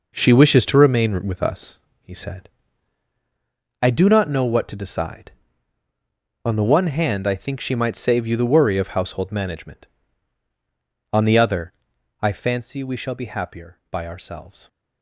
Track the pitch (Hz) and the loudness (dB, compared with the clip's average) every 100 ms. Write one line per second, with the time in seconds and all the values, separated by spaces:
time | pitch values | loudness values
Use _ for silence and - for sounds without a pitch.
0 | _ - - 123 147 131 - 139 143 120 | _ 0 4 6 6 6 4 4 4 4
1 | 113 95 98 92 - - - - _ _ | 0 -2 -4 -4 -4 -4 -16 -20 _ _
2 | - 90 - 92 - _ _ _ _ _ | -16 -12 -10 -12 -16 _ _ _ _ _
3 | _ _ _ _ _ _ _ _ 127 120 | _ _ _ _ _ _ _ _ 0 4
4 | 190 214 190 139 123 113 - 101 98 - | 4 4 2 0 0 0 -2 -10 -8 -6
5 | 82 - - _ _ _ _ _ _ _ | -8 -8 -20 _ _ _ _ _ _ _
6 | _ _ _ _ 117 107 107 156 180 139 | _ _ _ _ -4 0 2 2 2 -2
7 | 160 101 98 98 - 135 - 120 117 107 | -2 -2 -2 -4 -6 -8 -6 -2 -2 -2
8 | - 123 117 113 120 156 123 98 95 95 | 0 0 0 -2 2 4 4 0 -2 -4
9 | 92 - 92 104 95 82 - - _ _ | -4 -6 -6 -4 -6 -8 -14 -20 _ _
10 | _ _ _ _ _ _ _ _ _ _ | _ _ _ _ _ _ _ _ _ _
11 | _ 107 110 113 113 92 85 _ _ _ | _ 0 4 4 2 -2 -6 _ _ _
12 | _ _ 104 92 123 123 - 139 131 127 | _ _ -4 -2 -4 -4 -8 -10 -8 -8
13 | - 127 120 107 90 85 85 _ _ 90 | -8 -10 -8 -8 -8 -10 -20 _ _ -10
14 | 85 90 - 85 90 - - _ _ _ | -8 -12 -12 -14 -14 -20 -20 _ _ _